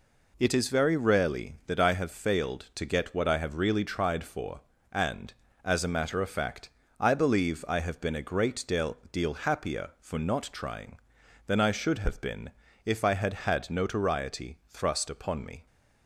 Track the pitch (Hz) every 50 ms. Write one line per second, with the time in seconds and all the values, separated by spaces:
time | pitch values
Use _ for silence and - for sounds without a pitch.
0 | _ _ _ _ _ _ _ - 123 117 - 127 117 - 131 131 139 151 165 147
1 | 120 110 104 98 90 80 69 62 53 50 78 - _ - 87 87 90 90 90 92
2 | 92 82 - - - 107 101 90 73 64 65 65 - - _ - 85 71 87 87
3 | 82 - - 90 85 82 80 80 80 76 73 80 92 107 107 104 101 - - -
4 | 98 90 85 82 - - - 69 57 50 50 - _ _ _ _ _ _ - 98
5 | 92 71 55 50 50 - - _ _ _ _ _ - 92 90 85 87 87 85 82
6 | 78 80 - 92 95 - - 85 71 62 - - - - _ _ _ _ _ _
7 | - 117 135 143 156 143 113 101 90 85 80 80 - - 85 87 82 87 80 -
8 | - 85 78 76 69 - 90 95 110 127 123 - - - 92 85 80 73 - -
9 | - - - 92 85 78 73 - - 151 151 - - 82 67 52 50 - - _
10 | _ - - 80 78 85 117 139 - - - - - 65 55 53 52 - - -
11 | _ _ _ _ _ - - - _ - 98 104 107 107 104 - - 156 160 117
12 | 98 87 - - - 64 53 52 55 - _ _ _ _ _ _ _ 110 110 110
13 | - 101 98 92 107 98 98 - - - 87 69 - - 85 90 95 - - 107
14 | 98 90 78 71 67 67 - - 62 60 - _ _ _ - - - 82 73 -
15 | - - 71 - - - 85 73 58 50 - - - _ _ _ _ _ _ _
16 | _